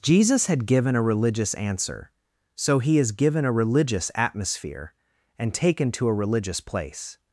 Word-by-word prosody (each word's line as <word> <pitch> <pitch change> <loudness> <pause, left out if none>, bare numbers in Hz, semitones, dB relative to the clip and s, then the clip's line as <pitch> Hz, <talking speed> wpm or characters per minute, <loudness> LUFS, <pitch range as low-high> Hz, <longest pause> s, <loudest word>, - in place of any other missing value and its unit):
Jesus 220 - +5
had 150 - 0
given 130 +2 +2
a 115 - +2
religious 110 -1 0
answer. 100 -2 -5 0.4
So 140 -2 +2
He 150 +4 +3
is 130 -6 +2
given 150 +8 +1
a 130 - +1
religious 115 - +1
atmosphere, 105 -6 -4 0.4
and 115 -1 -4
taken 155 -7 +1
to 120 - -2
a 115 - +2
religious 105 -3 -2
place. - - -9
115 Hz, 155 wpm, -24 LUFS, 110-145 Hz, 0.4 s, Jesus